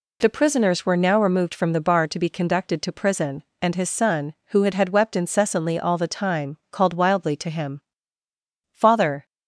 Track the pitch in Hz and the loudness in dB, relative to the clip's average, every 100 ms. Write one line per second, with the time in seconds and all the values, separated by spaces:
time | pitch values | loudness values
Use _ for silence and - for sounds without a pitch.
0 | _ _ 220 - 302 269 202 180 - 180 | _ _ 0 2 0 2 0 0 0 2
1 | 180 214 202 180 175 - 170 165 156 175 | 2 2 2 0 -2 -2 -2 0 2 0
2 | 160 180 170 - 175 180 - 165 - - | 0 -2 -4 -2 -2 -2 -2 -6 -6 -2
3 | 202 190 151 139 _ _ 175 175 180 - | -2 -2 -4 -6 _ _ -4 -2 -4 0
4 | 226 160 143 - _ 202 202 185 190 202 | 0 0 -4 -12 _ 2 2 0 2 2
5 | 220 185 175 - 208 180 165 165 175 175 | 0 -2 0 0 0 -2 -2 -2 -2 -2
6 | 170 - 196 165 143 151 _ - 185 170 | -2 -4 -4 -4 -6 -12 _ -2 0 2
7 | 180 196 160 147 170 160 143 143 _ _ | 0 0 -2 -4 -6 -6 -8 -10 _ _
8 | _ _ _ _ _ _ _ _ 220 226 | _ _ _ _ _ _ _ _ 4 6
9 | 165 139 _ _ | 2 0 _ _